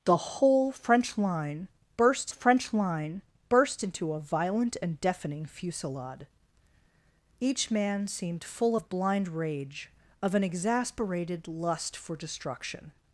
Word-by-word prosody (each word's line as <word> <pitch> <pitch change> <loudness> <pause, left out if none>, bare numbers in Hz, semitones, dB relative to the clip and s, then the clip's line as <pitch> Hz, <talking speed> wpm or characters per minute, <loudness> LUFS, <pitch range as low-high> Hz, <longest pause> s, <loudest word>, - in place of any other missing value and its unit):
The 175 -2 +7
whole 265 +6 +4
French 245 -2 +3
line 170 -4 -2 0.3
burst 245 +3 +4
French 250 -1 +4
line 175 -4 -1 0.3
burst 250 -1 +5
into 170 -5 -3
a 155 - -5
violent 180 +10 0
and 165 -6 -4
deafening 160 -4 -2
fusillade. 140 -5 -8 1.1
Each 260 0 +1
man 200 -2 0
seemed 170 -5 -5
full 230 -1 +1
of 225 - -1
blind 195 +1 0
rage, 150 -3 -6 0.3
of 195 +1 0
an 205 - +4
exasperated 185 -3 -2
lust 165 0 -3
for 165 - -8
destruction. 160 0 -8
185 Hz, 125 wpm, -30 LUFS, 160-225 Hz, 1.1 s, The